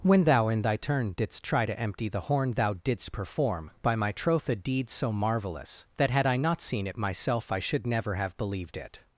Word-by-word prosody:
When 190 0 +7
thou, 135 -9 +6
in 110 -1 0
thy 110 -1 +2
turn, 130 -3 -1
didst 90 - -3
try 115 - +1
to 110 0 -4
empty 110 -1 -3
the - - -4
horn, 135 -3 +1
thou 105 -2 +1
didst 95 +2 -3
perform, 80 -2 -3
by 115 -1 +2
my 105 -1 0
troth, 165 +6 +1
a 125 - +1
deed 130 +4 -2
so 120 0 +1
marvellous, 105 - -2
that 140 - +4
had 135 +2 +3
I 130 -1 +3
not 160 +5 +1
seen 100 -1 +2
it 95 - -7
myself 105 +2 +1
I 95 - 0
should 135 +9 0
never 115 -4 -1
have 95 -1 -4
believed 95 -6 -5
it. - - -12
110 Hz, 220 wpm, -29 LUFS, 100-130 Hz, -, When